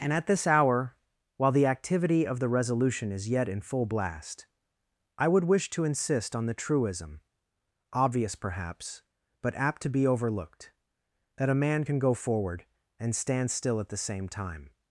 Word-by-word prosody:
And 145 +1 -1
at 160 +1 +1
this 195 -2 +2
hour, 130 -5 +4 0.4
while 135 0 +4
the 140 +1 +5
activity 165 +5 +2
of 130 -3 -4
the 130 -2 0
Resolution 120 -2 +1
is 100 +2 -6
yet 125 -1 +1
in 100 +2 -5
full 125 +2 -2
blast, 95 -8 -5 0.7
I 150 - +2
would 190 +3 +5
wish 190 +1 +3
to 170 - -2
insist 135 -7 -1
on 115 0 -2
the 115 - -3
truism, 90 - -2 0.7
obvious 125 -5 +1
perhaps, 90 -3 -8 0.4
but 120 - -2
apt 145 +3 -1
to 150 - -2
be 135 0 +2
overlooked, 115 -8 -2 0.6
that 135 0 0
a - - +4
man 150 +2 +2
can 145 -1 -1
go 130 -2 +3
forward 105 -7 -3 0.3
and 115 0 -2
stand 130 0 0
still 120 -3 0
at 105 - -7
the 105 - -8
same 95 -1 -4
time. 85 -8 -9
125 Hz, 175 wpm, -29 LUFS, 105-140 Hz, 0.7 s, the